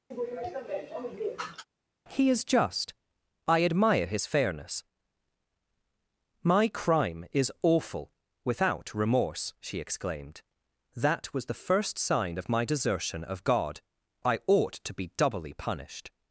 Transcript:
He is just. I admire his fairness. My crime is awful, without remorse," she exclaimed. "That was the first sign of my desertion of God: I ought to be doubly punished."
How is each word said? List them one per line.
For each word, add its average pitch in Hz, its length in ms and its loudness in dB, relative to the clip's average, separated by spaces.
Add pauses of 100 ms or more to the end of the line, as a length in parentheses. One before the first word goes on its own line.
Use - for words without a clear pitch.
(2000)
He 269 200 2
is 254 160 2
just. - 480 0 (540)
I 165 180 6
admire 170 420 4
his 104 200 -2
fairness. 92 560 0 (1600)
My 202 260 6
crime 104 640 0
is 135 180 2 (100)
awful, 160 520 2 (320)
without 123 500 -2
remorse," 107 640 2
she - 220 -8
exclaimed. 76 600 -6 (540)
"That 143 380 -2
was 131 140 -4
the - 140 -6
first - 380 0
sign 98 380 0
of 90 120 -6
my 120 160 2
desertion 107 600 -2
of 92 180 -6
God: 92 380 0 (420)
I 120 240 0
ought 185 280 4 (100)
to - 80 -8
be 90 240 -6
doubly 92 360 0
punished." - 580 -8 (200)